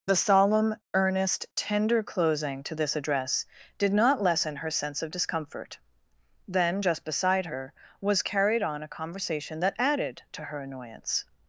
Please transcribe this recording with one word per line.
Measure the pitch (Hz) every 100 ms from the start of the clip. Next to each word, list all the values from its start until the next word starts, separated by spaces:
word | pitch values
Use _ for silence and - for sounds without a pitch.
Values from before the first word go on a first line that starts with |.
| -
The |
solemn, | 185 - 196 202 214 220 214 _
earnest, | 190 190 190 190 - -
tender | - - 208 214 233
closing | 214 - 165 151 147 135
to | 139
this | 151 147
address | 147 143 139 131 - - - - _
did | 202
not | 208 240 277
lessen | 190 160 156
her | 143 160
sense | - 147 147
of | 160
discomfort. | 165 - 165 151 117 - - _ _ _ _ _ _ -
Then | 185 170 196
just | 190 160
beside | - 147 185 190 175
her | 135 135 _ - _
was | 196 196
carried | - 202 202 233
on | 175 151
a | 151
conversation | - 160 185 - 151 - 160
that | 180 -
added | 262 285 143 - _
to | - 151
her | 147
annoyance. | 135 131 120 110 - - - _